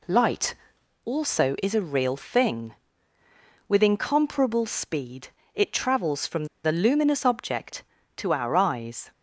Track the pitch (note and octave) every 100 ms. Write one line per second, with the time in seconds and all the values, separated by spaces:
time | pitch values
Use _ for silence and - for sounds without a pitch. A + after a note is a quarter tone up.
0 | - G3+ G#3+ - - - _ _ _ _
1 | - C#4+ D4+ - C3+ C#3 G3 A3 E3+ C#3
2 | B2+ C3 - B3 B3 A#2 A#2 - _ _
3 | _ _ _ _ _ _ _ G3+ G#3 G#3
4 | - D4 D4+ - B3+ A#3 A3+ - - D3+
5 | B2 B2+ - _ _ - G#3 - - C4
6 | E3+ C#3+ - E3 D3+ _ D#3+ E3 G#3 D4
7 | D4 C#4+ B3+ A3+ - A#2+ - - _ _
8 | _ - F#3+ D3 A#2+ D#3+ F#3+ B2 A#2 -
9 | - _